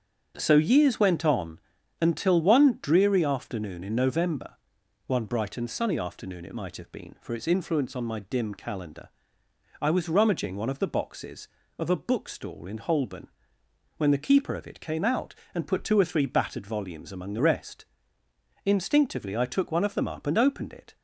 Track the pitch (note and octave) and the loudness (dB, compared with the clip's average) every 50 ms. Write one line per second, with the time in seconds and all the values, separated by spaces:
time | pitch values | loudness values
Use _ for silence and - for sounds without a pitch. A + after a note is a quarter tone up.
0 | _ _ _ _ _ _ _ - - - D#3 D3+ D#3 E3+ B3 D4 D4+ C#4 A3 - | _ _ _ _ _ _ _ -6 4 6 6 6 6 6 4 6 6 4 4 4
1 | G#3+ F#3+ F3+ C#3+ - D#3 C3+ G2+ F2 E2 D#2+ - _ _ _ _ _ _ _ _ | 2 2 2 2 2 0 0 0 -2 -8 -10 -16 _ _ _ _ _ _ _ _
2 | D#3+ E3+ D#3 - - F#3+ F3+ E3+ D3+ F3+ A3+ C#4 D4 C#4 - - - C#3 D#3 F#3 | 0 2 2 2 2 2 2 4 6 6 6 8 6 6 4 0 0 2 4 4
3 | G3 G3+ G3+ F#3 D#3+ C#3+ C#3 B2 - _ - A2 G#2+ G2+ F#2 F2 F2+ G2+ A2 A#2+ | 4 4 2 2 2 2 0 -2 -4 _ -4 -4 -4 -4 -6 -6 -6 -4 0 0
4 | B2+ C3 B2 D#3+ F3 F3+ D#3+ A#2+ - - - _ _ _ _ _ _ _ _ _ | 0 0 0 0 0 0 -2 -4 -8 -12 -18 _ _ _ _ _ _ _ _ _
5 | _ - C3 B2 A2+ G2 B2 A#2 G#2+ G2 - B2+ A#2+ A#2+ - - A#3 A3+ E3+ A2+ | _ -2 -2 -2 0 0 -2 -2 -2 -2 -4 -6 -6 -6 -4 -4 -2 -2 0 -2
6 | F2+ F2 - - - F#2+ F2+ F2 F2 F#2+ G2 A#2 G2+ F2+ - - F2 _ - F2+ | -4 -4 -6 -10 -10 -10 -10 -10 -12 -10 -10 -8 -8 -8 -10 -12 -14 _ -12 -14
7 | - - - _ _ - A#2 A#2 - D#3 F3 F#3+ E3+ - E3 D3+ C3+ - - B2+ | -14 -14 -18 _ _ -6 -6 -4 0 0 0 0 0 0 0 -2 -2 -2 -4 -6
8 | A#2+ A#2 A2 G#2+ G2+ _ - B2 A2+ G#2 G2+ - - B2 G#2 F#2+ F2+ D#2+ D2+ - | -4 -4 -4 -6 -6 _ -2 -2 -2 -2 -6 -8 -6 -6 -6 -6 -8 -10 -12 -16
9 | - - _ _ _ _ _ _ _ _ _ _ _ _ _ - C#3+ D3+ E3+ F#3 | -18 -18 _ _ _ _ _ _ _ _ _ _ _ _ _ -4 -2 0 0 0
10 | E3 E3 D#3+ G3 A3 A3+ F#3 - - F#2+ F#2 G2+ G#2+ B2 C#3 - G3+ D3 - A2 | 0 0 2 2 4 2 2 0 -4 -6 -4 -4 -4 -4 -2 -2 -4 -2 -2 -4
11 | D#2 - - - - D2 D2+ - - _ _ _ _ _ _ - E3 C#3+ F3+ C#3+ | -4 -4 -10 -12 -12 -12 -12 -14 -16 _ _ _ _ _ _ -6 -2 -2 -2 -2
12 | C#3 - B3+ - - - - - - F#2 E2 E2+ F2 F#2 G#2+ G#2 - - E3 D3 | 0 -2 -2 -2 -2 -10 -14 -10 -10 -10 -8 -8 -10 -8 -10 -6 -2 0 0 0
13 | C3 F#2+ F#2 E2+ - _ _ _ _ _ _ _ _ _ _ _ _ _ _ _ | 0 -2 -6 -12 -14 _ _ _ _ _ _ _ _ _ _ _ _ _ _ _
14 | D3+ C#3+ C#3+ C#3 C#3 - C#4 C#4 - - A2 E2+ - - F2+ - - - D#3+ D#3+ | 2 2 2 2 4 4 4 4 4 0 -6 -6 -6 -12 -16 -12 -8 -6 -4 -2
15 | F3+ A#3 F#3 C3+ - - - - - _ _ F3 - - F#3+ - - - G#3+ G#3 | -2 -2 -2 -2 -4 -8 -16 -20 -20 _ _ -6 0 0 -2 -2 2 2 4 4
16 | F3+ E3+ - D#3+ C#3 B2 - C3 - - - D#3 - G2+ A2 G#2+ G2+ F#2 E2+ D2+ | 4 4 2 0 0 2 0 0 0 0 -6 -10 -6 -4 -4 -4 -4 -6 -8 -10
17 | D#2 - G2 F#2 F2+ G2+ G2+ A2 C3 E3 B2+ F2+ - - - - - _ _ _ | -10 -10 -10 -8 -6 -6 -2 2 2 2 2 0 -4 -16 -20 -20 -20 _ _ _
18 | _ _ _ _ _ _ _ _ _ _ _ _ _ G3 G3+ G3 - - - D4+ | _ _ _ _ _ _ _ _ _ _ _ _ _ 2 2 2 2 2 4 4
19 | D4 C4+ - - - G2 G2 A2+ B2 B2 - F#3+ F3+ - D#3 E3+ G3 G#3 - - | 4 2 -2 -6 -4 -2 0 0 -2 0 0 -2 -2 0 0 0 0 0 0 -2
20 | - - D3+ D3 - D3 E3 G#3 B3+ C#4+ C4+ - A2 D#2+ - - _ - _ _ | -2 -2 -4 -4 -2 0 2 4 2 2 0 -2 -10 -10 -10 -16 _ -20 _ _